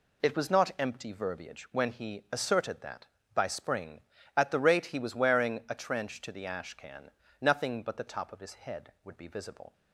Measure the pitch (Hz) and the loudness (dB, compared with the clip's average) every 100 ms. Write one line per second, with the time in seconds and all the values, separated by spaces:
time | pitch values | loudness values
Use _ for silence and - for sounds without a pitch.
0 | _ _ 147 139 143 190 185 - 131 120 | _ _ 0 2 4 4 4 2 -2 -2
1 | 113 95 98 82 85 - - 127 123 117 | -12 -4 -4 -4 -10 -16 -4 0 0 0
2 | 113 101 _ 123 - 190 - 90 71 62 | -8 -8 _ -4 2 2 2 -8 -10 -14
3 | - _ _ - 95 - - 117 80 78 | -18 _ _ 0 0 -2 -2 -4 -4 -14
4 | _ _ - - 143 143 147 175 - 143 | _ _ -2 2 2 6 6 6 0 -4
5 | 117 110 127 127 120 110 - 117 - 123 | -4 2 4 6 4 -2 -6 -10 -4 -2
6 | 104 - - 95 95 92 - - 76 69 | -2 -8 -12 -8 -6 -6 -8 -14 -16 -16
7 | 71 _ _ _ 135 143 139 117 110 110 | -18 _ _ _ 2 4 0 -4 -6 -6
8 | 120 - 90 98 98 - - 82 - _ | -6 -6 -6 -10 -14 -14 -10 -10 -12 _
9 | 98 90 85 104 - - - _ _ | -18 -14 -10 -8 -10 -14 -20 _ _